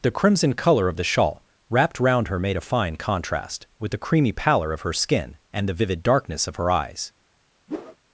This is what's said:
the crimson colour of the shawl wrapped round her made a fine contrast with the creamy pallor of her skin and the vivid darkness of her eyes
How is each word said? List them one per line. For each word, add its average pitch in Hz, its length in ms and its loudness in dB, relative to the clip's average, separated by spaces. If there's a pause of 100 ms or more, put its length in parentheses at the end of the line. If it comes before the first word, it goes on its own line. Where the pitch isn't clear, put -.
the 123 80 2
crimson 175 420 2
colour 120 340 4
of 85 100 0
the 87 80 -4
shawl 85 400 0 (260)
wrapped 131 300 0
round 123 280 2
her 92 120 -2
made 95 160 0
a 87 60 -2
fine 95 340 -2
contrast - 720 -4 (120)
with 107 120 -4
the 104 60 -6
creamy 147 340 2
pallor 92 400 0
of 76 100 -6
her 82 120 -4
skin 73 420 -2 (160)
and 101 160 -2
the 92 60 -4
vivid 90 280 -2
darkness 120 460 0
of - 80 -10
her 87 160 0
eyes - 400 -2 (1040)